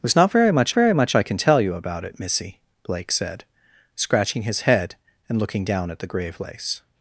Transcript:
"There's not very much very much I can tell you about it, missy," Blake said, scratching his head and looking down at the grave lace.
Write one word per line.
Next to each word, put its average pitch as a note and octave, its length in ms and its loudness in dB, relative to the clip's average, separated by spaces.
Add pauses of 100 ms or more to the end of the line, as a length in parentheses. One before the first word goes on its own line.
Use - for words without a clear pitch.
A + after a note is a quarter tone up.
"There's A#2+ 140 -2
not F3+ 160 6
very A#3 200 4
much C3+ 220 2
very A#3 200 4
much C3+ 220 2
I G#2+ 80 4
can G2 160 -2
tell C#3+ 240 4
you F#2 140 0
about E2+ 280 -8
it, - 140 -12
missy," F#2 420 -8 (240)
Blake F2 280 -6
said, F2 320 -6 (500)
scratching - 480 0
his G#2+ 200 -6
head G2 340 2 (340)
and A2+ 100 0
looking G2+ 240 -2
down F#2 260 -2
at E2+ 100 -10
the F2+ 120 -10
grave F2 280 -6
lace. - 420 -10 (180)